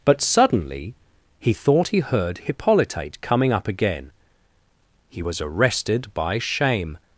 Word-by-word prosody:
But 145 0 +4
suddenly 85 - +2 0.4
he 115 - 0
thought 150 +9 +2
he 200 - +2
heard 110 - -2
Hippolyte - - 0
coming 125 +1 +2
up 105 - -2
again. 95 -9 -3 1.0
He - - -12
was 85 -1 -5
arrested 115 - 0
by 110 - -2
shame. 115 - -1
110 Hz, 125 wpm, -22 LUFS, 85-130 Hz, 1.0 s, But